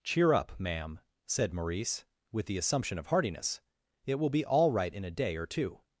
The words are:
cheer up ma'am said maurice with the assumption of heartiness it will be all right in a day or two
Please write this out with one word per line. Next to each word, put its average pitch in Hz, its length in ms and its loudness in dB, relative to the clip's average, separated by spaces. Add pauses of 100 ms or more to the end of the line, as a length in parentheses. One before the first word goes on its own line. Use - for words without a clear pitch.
cheer 170 300 6
up - 260 2
ma'am 80 400 -4 (280)
said 104 260 0
maurice 87 520 -2 (260)
with 110 160 -2
the 98 100 -2
assumption 110 400 0
of 78 100 -6
heartiness 143 540 -2 (460)
it 135 80 0
will 147 160 0
be 151 120 2
all 156 280 4
right 92 200 2
in 98 140 -6
a 87 60 -6
day 87 260 -2
or 82 80 -4
two - 360 -4 (200)